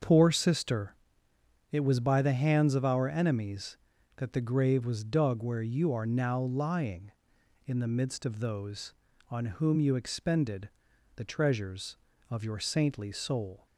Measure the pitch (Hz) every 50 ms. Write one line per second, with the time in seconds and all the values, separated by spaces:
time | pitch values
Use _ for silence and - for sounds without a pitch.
0 | - - 170 160 165 170 156 - - 185 160 - - - 127 107 101 - - _
1 | _ _ _ _ _ _ _ _ _ _ _ _ _ _ - 147 143 135 135 123
2 | 117 139 135 135 135 143 131 123 143 156 151 151 151 147 131 139 127 135 127 127
3 | 131 135 147 160 175 170 139 113 104 101 98 98 - - - _ _ _ _ _
4 | _ _ _ - 135 120 - 127 120 113 123 135 131 131 131 131 117 123 117 104
5 | 107 110 107 156 151 135 123 110 113 120 120 113 113 113 120 139 175 165 127 113
6 | 110 113 117 123 127 123 123 127 131 127 127 135 147 156 175 175 151 110 92 87
7 | 98 104 _ _ _ _ _ _ _ _ _ _ _ - 131 123 123 117 120 123
8 | 131 131 - - - 131 110 107 120 117 107 101 101 104 101 101 - - _ _
9 | _ _ _ _ _ _ 120 117 117 117 92 - 156 156 156 156 147 139 131 127
10 | - - - - _ 170 165 165 147 120 101 95 101 - _ _ _ _ _ _
11 | _ _ _ - 110 - - - 156 143 127 107 101 95 92 98 - - - _
12 | _ _ _ _ _ _ 120 110 107 110 107 101 - - - 160 151 147 139 -
13 | 104 104 98 - - - 139 120 107 92 92 - _ _ _